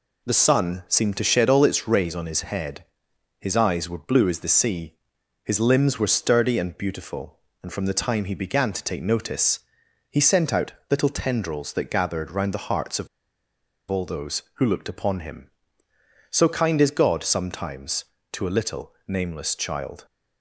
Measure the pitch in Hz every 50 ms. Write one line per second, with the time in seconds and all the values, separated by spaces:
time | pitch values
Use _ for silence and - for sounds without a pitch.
0 | _ _ _ _ _ 120 117 - - - 143 117 92 87 90 92 - _ - -
1 | 113 104 98 - 107 - - 123 117 117 135 139 143 135 - - - 110 113 104
2 | 90 82 80 85 85 82 80 - - - 107 95 80 71 71 - - _ _ _
3 | _ _ _ _ _ _ _ _ - 98 90 113 113 98 87 87 80 87 87 82
4 | - - 123 135 107 92 85 - - 82 - - - - 92 85 82 78 _ _
5 | _ _ _ _ _ _ _ _ _ - 107 95 113 120 131 131 143 143 - -
6 | 110 98 - - - 131 120 120 113 123 120 104 90 90 82 - 101 98 92 95
7 | - - - 69 69 73 _ _ _ _ _ _ - 92 - - 95 95 95 -
8 | - - 113 107 101 92 98 80 95 90 - 139 131 110 95 - - - 95 69
9 | 76 98 117 110 - - 71 - - - - - _ _ _ _ _ _ _ _
10 | _ _ - 147 143 - - 180 165 - 113 90 76 - - _ _ _ 139 143
11 | - 135 - - - 131 123 117 95 87 76 73 73 - - 92 - - - 101
12 | 90 85 85 80 80 76 80 98 98 101 90 98 - - 107 82 - - - -
13 | 92 - _ _ _ _ _ _ _ _ _ _ _ _ _ _ _ - 98 95
14 | 90 87 87 73 73 73 - - _ _ _ - 135 117 92 82 - - - -
15 | - 104 95 92 78 76 65 67 67 _ _ _ _ _ _ _ _ _ _ _
16 | _ _ _ _ _ _ - - 170 160 - - 165 160 160 147 147 139 143 -
17 | 156 107 82 80 - - - 92 90 90 - - 87 78 69 67 69 73 - -
18 | - _ _ _ _ _ - - 104 90 92 110 104 - - 67 67 - _ _
19 | _ - 95 95 92 87 82 76 73 - - - - - 80 71 67 - - -
20 | - _ _ _ _ _ _ _